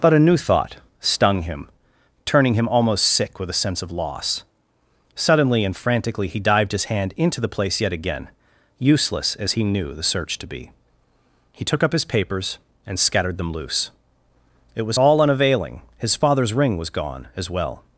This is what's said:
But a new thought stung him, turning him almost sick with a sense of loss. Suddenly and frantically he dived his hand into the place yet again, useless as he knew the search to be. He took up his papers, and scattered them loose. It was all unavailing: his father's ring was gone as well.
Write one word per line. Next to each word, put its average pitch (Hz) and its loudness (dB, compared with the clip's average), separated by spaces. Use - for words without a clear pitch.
But 160 6
a 151 8
new 165 6
thought - 0
stung 101 2
him, 80 -8
turning 131 4
him 117 2
almost 113 2
sick - -2
with 87 -6
a - -4
sense 95 -4
of 87 -10
loss. 82 -6
Suddenly 131 2
and 95 -2
frantically 113 -2
he - -6
dived 104 2
his 101 -2
hand 98 -2
into 165 0
the 113 -4
place 98 -4
yet 101 -2
again, 78 -6
useless 127 0
as 101 -6
he 113 -2
knew 98 -2
the 76 -10
search - -4
to - -12
be. 65 -12
He - -10
took 151 0
up 160 0
his 160 -2
papers, 95 -4
and 98 -6
scattered 90 0
them 85 -4
loose. 78 -6
It 117 -6
was 110 -2
all 143 6
unavailing: 135 2
his - -4
father's 135 2
ring 123 2
was 82 -6
gone 67 -8
as 87 -6
well. 82 -4